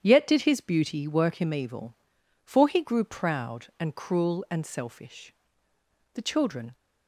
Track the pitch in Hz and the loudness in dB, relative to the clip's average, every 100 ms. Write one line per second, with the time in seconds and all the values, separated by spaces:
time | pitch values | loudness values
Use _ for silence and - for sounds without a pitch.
0 | 196 269 311 302 - 277 - 165 151 156 | 8 6 6 2 2 0 0 0 0 -4
1 | 147 156 165 - 160 147 123 117 117 - | -2 0 0 0 -4 -4 -6 -10 -14 -18
2 | _ _ _ _ _ 262 285 359 302 233 | _ _ _ _ _ 4 6 4 0 -2
3 | 208 - 175 147 117 117 - _ 160 - | -2 -4 -4 -2 -6 -10 -14 _ -6 -6
4 | - 175 170 175 - 165 151 - 120 - | -4 0 0 -2 -6 -6 -6 -8 -10 -12
5 | 113 - - _ _ _ _ _ _ _ | -20 -20 -20 _ _ _ _ _ _ _
6 | _ - - 311 269 127 117 - _ _ | _ -8 -4 0 -2 -4 -12 -18 _ _